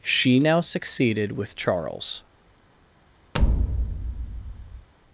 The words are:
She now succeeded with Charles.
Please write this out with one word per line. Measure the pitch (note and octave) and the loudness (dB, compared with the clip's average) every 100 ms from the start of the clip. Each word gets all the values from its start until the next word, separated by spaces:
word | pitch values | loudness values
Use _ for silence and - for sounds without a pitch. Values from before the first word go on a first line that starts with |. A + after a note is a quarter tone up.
She | - - C3 B2+ | 0 2 6 6
now | D3+ E3 | 6 4
succeeded | E3+ F3+ - - B2 G#2+ G#2 G#2 | 2 -4 -4 2 2 2 -2 -4
with | G2+ | -8
Charles. | - - F#2 C2+ G1+ - - _ _ _ _ _ _ _ _ _ _ _ - - - - - - - - - - - - - - - - _ _ | -2 0 0 -2 -6 -8 -8 _ _ _ _ _ _ _ _ _ _ _ 2 4 4 0 0 -4 -4 -8 -8 -10 -10 -12 -14 -16 -18 -20 _ _